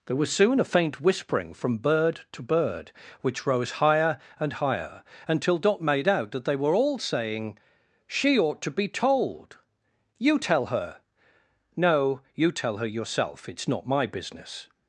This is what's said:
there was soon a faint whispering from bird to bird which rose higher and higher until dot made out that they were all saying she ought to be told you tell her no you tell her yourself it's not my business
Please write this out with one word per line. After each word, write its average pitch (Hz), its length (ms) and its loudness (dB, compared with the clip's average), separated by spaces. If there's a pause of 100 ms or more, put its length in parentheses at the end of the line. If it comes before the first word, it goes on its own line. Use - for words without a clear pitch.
there 127 80 -2
was 143 180 0
soon 240 260 4
a 185 60 4
faint 165 360 2
whispering 131 520 0
from 123 260 -2
bird 156 440 2 (100)
to - 100 -14
bird 117 480 -2 (300)
which 127 260 -2
rose 127 260 0
higher 156 460 2 (200)
and 147 160 -4
higher 110 500 -4 (240)
until 165 300 2
dot 196 240 0
made 147 260 0
out 139 240 0
that 131 140 -6
they 143 100 0
were 143 180 0
all 262 240 2
saying 110 600 -4 (480)
she 277 320 2
ought 151 240 0
to 160 80 -4
be 202 180 -2
told 226 680 -2 (600)
you 294 200 2
tell 143 280 2
her 92 360 -4 (720)
no 143 460 2 (120)
you 160 160 2
tell 113 280 -4
her 113 80 -2
yourself 110 600 -4
it's 92 200 -6
not 117 180 0
my 135 200 2
business - 640 -10 (200)